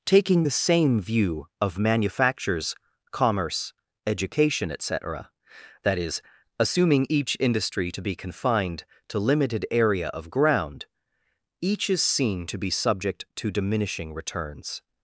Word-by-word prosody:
Taking 190 Hz, -3 st, +6 dB
the 150 Hz, -3 st, +1 dB
same 145 Hz, -, +4 dB
view 90 Hz, -8 st, -1 dB
of 100 Hz, -2 st, -1 dB
manufactures, 110 Hz, -4 st, +1 dB, 0.4 s
commerce, -, -, 0 dB, 0.3 s
education, 125 Hz, -, +1 dB
et -, -, -8 dB
cetera, -, -, -5 dB, 0.5 s
that 100 Hz, -3 st, +2 dB
is, 85 Hz, -3 st, -3 dB, 0.4 s
assuming 150 Hz, -7 st, +4 dB
each 145 Hz, -4 st, +1 dB
industry 105 Hz, -7 st, +1 dB
to 95 Hz, -, -8 dB
be 95 Hz, 0 st, -3 dB
confined 95 Hz, -, -2 dB, 0.2 s
to -, -, -2 dB
limited 130 Hz, 0 st, +1 dB
area 105 Hz, -8 st, +2 dB
of 80 Hz, +1 st, -9 dB
ground, 130 Hz, -, +2 dB, 0.8 s
each 200 Hz, +4 st, 0 dB
is 185 Hz, -3 st, +3 dB
seen 100 Hz, -10 st, +2 dB
to -, -, -5 dB
be 95 Hz, -, -3 dB
subject 95 Hz, -1 st, 0 dB
to 110 Hz, -, -3 dB
diminishing 100 Hz, -6 st, -2 dB
returns. 80 Hz, -2 st, -7 dB
105 Hz, 130 wpm, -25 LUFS, 90-135 Hz, 0.8 s, Taking